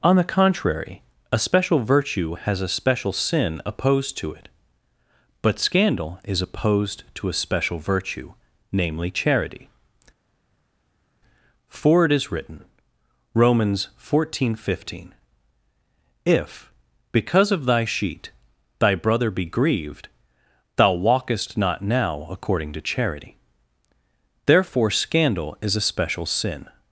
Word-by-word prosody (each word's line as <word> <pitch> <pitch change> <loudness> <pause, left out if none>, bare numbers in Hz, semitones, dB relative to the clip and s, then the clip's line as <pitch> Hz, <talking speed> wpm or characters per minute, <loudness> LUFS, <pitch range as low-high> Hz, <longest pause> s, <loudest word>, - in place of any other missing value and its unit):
On 180 +2 +7
the 180 - +5
contrary, 190 +1 0 0.3
A - - +5
special 180 +6 +3
virtue 120 - +1
has 95 +3 -3
a 95 - -3
special 115 0 0
sin 80 -2 -1
opposed 135 +6 0
to 75 - -5
it. - - -22 0.9
But - - +1
scandal 95 - +1
is 95 -2 -1
opposed 105 +2 -1
to - - -5
a - - -4
special 85 - -1
virtue, 95 +4 -4 0.4
namely 85 -2 -2
charity. 95 - -1 2.0
For 165 +3 +4
it 145 - +1
is 140 -2 +1
written 80 -2 -8 0.7
(Romans 115 -4 +3
fourteen 135 -1 -1
fifteen): 100 -4 -7 1.1
"If, - - 0 0.4
because 190 - +3
of 175 -10 -1
thy 120 -2 +3
sheet, - - -4 0.5
thy 100 - +5
brother 110 +4 +1
be 95 -1 -4
grieved, 100 - -2 0.7
thou 100 - +6
walkest 115 +4 0
not 95 -2 0
now 100 - -1
according 90 -5 -4
to 75 - -4
charity." 105 - -4 1.1
Therefore 130 - +4
scandal 100 - +1
is 105 -1 0
a 105 0 +2
special - - -2
sin. - - -2
110 Hz, 115 wpm, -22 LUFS, 90-135 Hz, 2.0 s, On